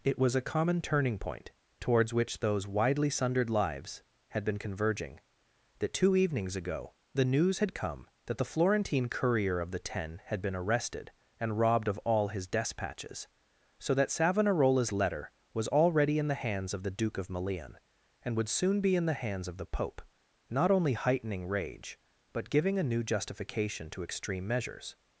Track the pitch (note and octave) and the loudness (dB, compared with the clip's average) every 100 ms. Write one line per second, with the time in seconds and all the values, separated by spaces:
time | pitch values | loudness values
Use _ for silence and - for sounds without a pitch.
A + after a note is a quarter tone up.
0 | C#3+ B2+ B2+ B2+ - D#3 E3+ F3 - D3 | -2 2 2 2 0 0 2 0 0 0
1 | C3 G#2 F#2 B1 - _ _ _ - A#2 | 0 -2 -4 -8 -12 _ _ _ 2 4
2 | A2+ A#2 A2+ - A2 G#2 G2 G2+ A#2+ C#3 | 4 2 0 0 0 0 0 2 2 2
3 | D3 - B2+ B2+ A#2 A2 F2+ C#2 - - | 0 0 0 2 2 2 0 -2 -10 -14
4 | _ _ _ A2 G#2 G#2 G#2+ G2 G#2+ G2+ | _ _ _ -4 -2 -2 -4 0 0 0
5 | D2+ - _ _ _ _ _ _ G#2 - | -6 -10 _ _ _ _ _ _ -2 4
6 | F#3+ F#3 F#3 C3+ F#2+ F#2+ E2+ D#2 B1 _ | 4 6 4 0 -2 -4 -4 -6 -8 _
7 | _ C3+ B2+ C3+ F#3 F#3+ G#3+ - F2+ C#2 | _ 0 2 4 2 2 -2 -2 -6 -6
8 | - _ - A2+ B2+ D#3+ F3+ G#3 G3 C3+ | -14 _ -8 -4 -2 2 4 2 2 0
9 | B2 - B2+ A#2 G2 F2+ F2 F#2 - G2+ | 0 0 2 2 2 0 -2 -6 -4 -6
10 | D#2+ F2 - G2+ G2 F#2 F#2 A#2 - - | -6 -10 -6 -4 -2 -2 0 0 -2 -8
11 | - _ _ _ A2+ G#2+ A2+ A#2 G#2+ G2 | -12 _ _ _ -4 2 4 4 0 -2
12 | - A2 G2+ G2 F#2 A2 A2+ - D#2 - | 0 2 2 -4 -2 -2 -2 -6 -8 -8
13 | - - - _ _ _ _ _ - C3+ | -12 -12 -14 _ _ _ _ _ 0 2
14 | C3+ - E3 F#3+ G#3 F3+ C3 C3 A#2+ G2+ | 2 2 2 2 2 4 4 4 2 2
15 | F#2+ D#2 - _ _ A2+ A2+ C#3+ F3 D#3 | 0 0 -10 _ _ -4 0 4 4 4
16 | D3 D3+ D3 C#3 A#2+ G2 F#2+ F#2+ F#2+ G2 | 2 2 0 -2 -2 -2 -2 -4 -4 0
17 | A2 - F2+ F#2 F#2 F2+ C#2 - _ _ | -2 0 -4 -4 -2 -4 -6 -18 _ _
18 | _ _ B2 A2+ A2 - F#3 G3+ F#3+ F3+ | _ _ -4 -2 0 0 2 2 2 2
19 | E3 C#3 A2+ F#2+ F2+ F2+ G2+ - F2 - | 2 0 -2 -4 -6 -8 -4 -2 -2 -6
20 | - _ _ _ _ B2 F3+ F#3+ D#3+ A2 | -18 _ _ _ _ 0 4 4 4 2
21 | B2+ C3 A2+ F#2+ F2+ G2 D#2 A1 - - | 0 0 -2 -4 -2 -2 -2 -8 -14 -16
22 | _ _ _ A#2 A2 C#3+ F3+ G3 C3+ A#2 | _ _ _ -8 0 0 2 0 0 0
23 | A#2 G#2+ - G2+ G2 - G#2+ - D#2+ - | 0 -2 -2 -8 -6 -2 -2 -4 -10 -8
24 | F2 - - F#2 F#2+ B2 - - - - | -6 -6 -4 -4 -2 -2 -4 -10 -14 -16
25 | _ _ | _ _